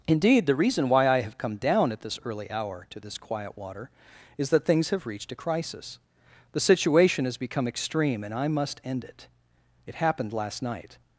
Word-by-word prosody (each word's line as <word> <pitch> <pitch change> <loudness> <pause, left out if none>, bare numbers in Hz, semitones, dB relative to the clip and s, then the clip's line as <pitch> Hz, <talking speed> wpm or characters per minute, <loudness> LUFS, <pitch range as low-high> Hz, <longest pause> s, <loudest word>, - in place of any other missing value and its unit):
Indeed, 205 +9 +5
the 140 -2 +3
reason 160 - +2
why 135 +1 +6
I 130 -1 +5
have 110 -2 -11
come 110 -5 -5
down 115 - +2
at 110 - -9
this 110 - -6
early 105 -3 -8
hour 105 -5 -7
to - - -13
this 105 +1 -10
quiet 105 -3 -9
water 95 -1 -12 0.5
is 140 -1 -2
that 160 0 +3
things 165 -2 +3
have 195 -3 -3
reached 110 +1 -9
a - - -8
crisis. 165 +3 -6 0.5
The - - -2
situation 170 -4 +5
has 125 -2 -4
become 125 +1 -3
extreme 125 0 -1
and 105 +1 -9
I 135 +5 -2
must 145 -2 -3
end 130 -1 -5
it. - - -19 0.6
It - - -14
happened 160 -9 -1
last 105 0 -5
night. 115 - -8
130 Hz, 200 wpm, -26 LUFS, 110-155 Hz, 0.6 s, why